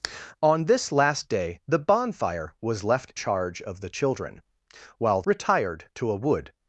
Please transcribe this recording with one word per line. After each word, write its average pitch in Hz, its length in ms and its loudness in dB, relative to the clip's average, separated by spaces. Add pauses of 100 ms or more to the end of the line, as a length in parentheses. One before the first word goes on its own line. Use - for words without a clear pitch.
(400)
On 160 240 4
this 233 260 2
last 143 380 2
day 87 380 -2
the 156 100 2
bonfire 135 800 0
was 107 240 -4
left 120 320 0
charge 92 460 -2
of 95 180 -10
the 95 100 -10
children, 117 520 -4 (560)
while 104 260 2
retired 139 600 0 (100)
to 117 160 -2
a 104 60 0
wood. 107 360 0 (160)